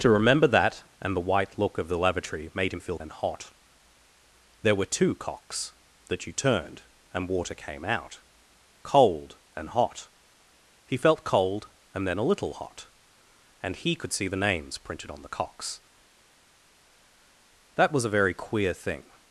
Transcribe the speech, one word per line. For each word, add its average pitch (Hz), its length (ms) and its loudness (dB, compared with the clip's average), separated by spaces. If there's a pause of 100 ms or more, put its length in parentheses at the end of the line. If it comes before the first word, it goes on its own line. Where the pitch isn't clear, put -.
To 131 80 8
remember 120 380 8
that 107 360 4 (160)
and 95 160 -4
the 90 120 -2
white 98 320 0
look 101 180 0
of 82 100 -4
the 85 120 -2
lavatory 87 560 0
made 95 180 0
him 87 60 -8
feel 82 180 -6
then 80 120 -12
hot. - 440 -8 (1080)
There 107 100 4
were 95 260 -2
two 170 140 4
cocks - 600 -8 (340)
that - 180 -6
you - 60 -12
turned 107 500 -2 (320)
and 92 160 -4
water 87 240 -4
came 73 320 -12
out: 101 340 -6 (600)
cold 87 560 2 (180)
and 78 140 -8
hot. 104 380 -2 (800)
He 131 100 -4
felt 156 300 2
cold 101 420 2 (260)
and 98 140 -2
then 87 80 -2
a 104 80 -2
little 127 300 -2
hot: - 340 -14 (760)
and 92 140 -6
he 170 180 -4
could - 200 -6
see 101 120 -4
the 95 160 -2
names 82 360 -2
printed - 320 -12
on - 120 -14
the - 140 -14
cocks. - 460 -8 (1900)
That 165 160 4
was 127 140 0
a 104 100 0
very 98 180 4
queer 101 380 -2
thing. 78 320 -6 (260)